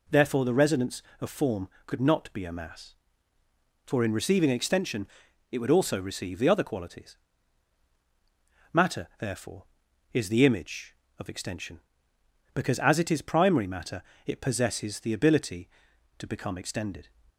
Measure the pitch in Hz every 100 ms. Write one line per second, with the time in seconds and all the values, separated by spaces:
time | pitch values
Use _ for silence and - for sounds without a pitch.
0 | _ 147 147 139 123 123 147 147 123 -
1 | _ _ 135 - 143 104 95 _ - 110
2 | 135 156 - 107 87 85 82 - - _
3 | _ _ _ _ _ _ _ _ - 131
4 | 117 107 - 196 151 120 - 185 185 107
5 | 98 - _ _ _ 123 117 175 175 104
6 | 95 - 92 92 135 196 139 101 87 -
7 | - - _ _ _ _ _ _ _ _
8 | _ _ _ _ _ _ _ 156 180 -
9 | 82 _ 110 92 - 92 - _ _ _
10 | _ 131 98 113 139 101 - - - _
11 | _ _ 98 - - 87 - 87 _ _
12 | _ _ _ _ _ - 127 123 131 156
13 | 170 151 - 160 196 151 95 92 - 95
14 | _ _ - - 139 123 117 - 107 -
15 | 113 107 156 151 - 87 87 _ _ _
16 | _ _ - 110 104 92 - - 107 82
17 | - _ _